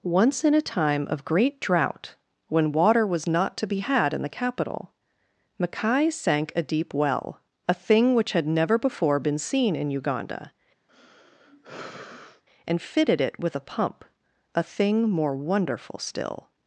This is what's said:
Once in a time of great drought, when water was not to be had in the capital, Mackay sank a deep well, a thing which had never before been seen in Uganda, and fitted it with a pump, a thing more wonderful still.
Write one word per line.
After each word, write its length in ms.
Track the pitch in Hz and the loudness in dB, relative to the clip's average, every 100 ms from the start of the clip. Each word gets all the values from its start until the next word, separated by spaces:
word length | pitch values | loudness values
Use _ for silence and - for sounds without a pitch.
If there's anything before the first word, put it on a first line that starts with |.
Once 400 | 180 175 240 - | 2 4 4 2
in 120 | 311 | 2
a 60 | 302 | 2
time 440 | 302 - 151 147 - | 0 -2 0 0 -2
of 120 | 151 | -4
great 360 | - 165 262 277 | 0 2 2 -2
drought, 560 | - 175 139 - - - _ _ _ | 0 2 0 -4 -16 -20 _ _ _
when 240 | 160 156 | 0 2
water 340 | 147 185 233 | 4 4 4
was 220 | 214 175 156 | 2 -2 0
not 280 | 170 190 | 0 0
to 120 | - 196 | -4 -4
be 140 | 196 | -4
had 340 | 190 269 147 | -2 0 0
in 80 | 139 | -2
the 80 | 139 | -6
capital, 640 | - 247 - - - - _ _ _ _ _ _ - | -4 -6 -4 -6 -6 -12 _ _ _ _ _ _ -6
Mackay 520 | 175 - 220 262 320 | -4 -2 0 2 0
sank 440 | - - 151 151 - | 0 0 2 0 -2
a 60 | |
deep 320 | 151 156 160 | -2 -2 -2
well, 480 | 143 147 127 - - _ _ - | 0 0 0 -4 -14 _ _ -4
a 60 | |
thing 400 | 180 - 220 247 | -4 4 4 6
which 180 | 240 214 | 4 2
had 160 | 185 151 | 0 2
never 300 | 160 165 226 | 0 2 2
before 420 | 262 - 156 143 | 0 0 0 2
been 180 | 143 147 | 0 -2
seen 380 | - 269 233 147 | -2 0 2 0
in 140 | 147 | -2
Uganda, 640 | 139 135 123 - - 160 _ _ _ _ _ - - _ _ _ - - - - - - - - _ _ _ - | -2 -2 -4 -6 -10 -12 _ _ _ _ _ -20 -20 _ _ _ -20 -18 -16 -14 -16 -18 -20 -20 _ _ _ -6
and 120 | 170 | -4
fitted 400 | - - 311 156 | -2 0 2 2
it 200 | 131 - | 0 -2
with 160 | 165 | -4
a 120 | 139 - | -4 -8
pump, 380 | - 175 - - _ _ _ _ | -4 -4 -4 -20 _ _ _ _
a 60 | - | -4
thing 480 | 165 - 202 214 226 | -4 -2 0 2 2
more 260 | 175 151 | 0 0
wonderful 640 | 135 147 202 165 120 - - | -2 -2 0 0 -4 -8 -12
still. 520 | - - - - _ _ | -8 -6 -6 -8 _ _